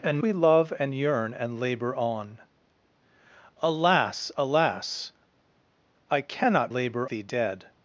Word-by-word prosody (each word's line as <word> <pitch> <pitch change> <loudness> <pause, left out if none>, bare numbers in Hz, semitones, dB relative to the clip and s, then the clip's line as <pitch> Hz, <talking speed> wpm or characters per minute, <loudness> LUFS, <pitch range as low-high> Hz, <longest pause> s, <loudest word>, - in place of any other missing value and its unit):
And 150 -2 0
we 220 - +2
love 165 -3 +5
and 135 -1 -2
yearn 135 -5 0
and 120 -1 -6
labor 125 0 -2
on? 110 -2 -4 1.2
Alas! 165 +3 +2
alas! 150 +3 0 1.0
I - - +2
cannot - - +1
labor 125 0 -2
thee 115 -5 -7
dead 100 -3 -3
125 Hz, 115 wpm, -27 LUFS, 115-155 Hz, 1.2 s, love